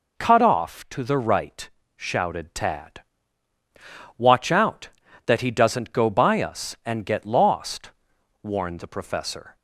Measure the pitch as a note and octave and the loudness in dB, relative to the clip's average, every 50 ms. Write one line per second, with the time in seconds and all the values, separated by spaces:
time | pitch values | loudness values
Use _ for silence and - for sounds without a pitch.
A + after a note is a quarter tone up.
0 | _ _ _ _ - - A#3 A#3 B3 G#3+ B2+ E2+ E2 - - - - _ - D3 | _ _ _ _ 4 4 6 6 6 4 4 2 -2 -6 -10 -20 -20 _ -10 -8
1 | B2+ A#2 C#3+ C#3 A#2 A2+ G#2 F2 D2 D2 _ - - - _ _ _ _ _ _ | -4 -2 -2 -2 2 2 2 2 0 -6 _ -18 -18 -18 _ _ _ _ _ _
2 | - - - A2 F2+ F2 E2 E2+ D#2 D#2+ _ - A2 F#2+ D#2 D2 D2+ - _ - | -10 -6 -4 -4 -4 -4 -6 -8 -12 -10 _ -4 -4 -4 -4 -6 -12 -16 _ -20
3 | _ _ _ _ _ _ _ _ _ _ _ _ _ _ _ - - - - - | _ _ _ _ _ _ _ _ _ _ _ _ _ _ _ -20 -20 -20 -20 -20
4 | - - _ - A#2 B2 B2+ B2 - - D#3+ F#3+ A3 - - _ - - _ _ | -20 -20 _ 2 6 6 6 6 4 0 0 2 2 0 -4 _ -20 -20 _ _
5 | _ _ - - _ - A#2+ - B2+ B2+ G#2+ - A#2 A2 - B2+ A2+ - - B2+ | _ _ -20 -8 _ 0 0 0 0 -4 4 4 4 4 4 -2 -8 -4 -2 0
6 | A2+ A2+ F#2+ G#2+ C3 F#3+ A3 G3 G#2+ D#2+ - - - - - _ _ A2+ A2+ A2+ | 0 2 2 2 2 2 2 0 -4 -6 -8 -10 -12 -12 -14 _ _ -6 -6 -6
7 | F#2+ - G#2+ G2 - G#2 A2+ C#3 G3 G3+ G#2+ - - - - - - - _ _ | -4 -4 -4 -4 -4 -2 0 2 2 2 0 -2 -8 -12 -12 -12 -16 -20 _ _
8 | _ _ _ _ _ _ _ _ - G#2+ G2+ G2 F2+ F2 F2 E2+ - - - G2+ | _ _ _ _ _ _ _ _ -10 -6 -4 -4 -4 -6 -8 -10 -14 -12 -12 -12
9 | F#2 - - E2 - - - D#2 - - _ _ | -8 -6 -8 -6 -6 -8 -12 -12 -16 -20 _ _